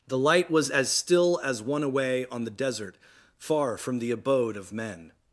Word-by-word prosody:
The 130 - -3
light 165 +6 +4
was 155 -3 +2
as 135 -2 +2
still 175 +5 +4
as 130 -5 -2
one 145 +6 -2
away 130 -2 0
on 120 -1 -6
the 115 - -7
desert 105 -4 -5 0.4
far 150 -2 -1
from 125 -1 -4
the 120 +1 -4
abode 120 -2 0
of 100 0 -14
men. 105 -8 -10
130 Hz, 190 wpm, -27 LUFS, 115-145 Hz, 0.4 s, light